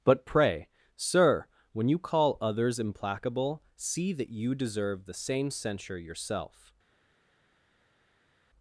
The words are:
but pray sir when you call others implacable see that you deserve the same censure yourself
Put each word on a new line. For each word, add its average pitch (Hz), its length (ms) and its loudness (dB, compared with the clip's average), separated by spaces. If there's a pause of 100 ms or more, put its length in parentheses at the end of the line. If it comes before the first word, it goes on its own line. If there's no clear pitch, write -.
but - 220 6
pray 107 440 2 (260)
sir 147 520 4 (260)
when 110 140 0
you 156 120 4
call 156 420 2
others 113 380 0
implacable 120 840 -4 (120)
see 185 380 -4
that 131 160 -6
you 117 260 -4
deserve 104 500 -4
the 95 80 -14
same 135 380 -4
censure 101 460 -8
yourself 85 760 -8 (1900)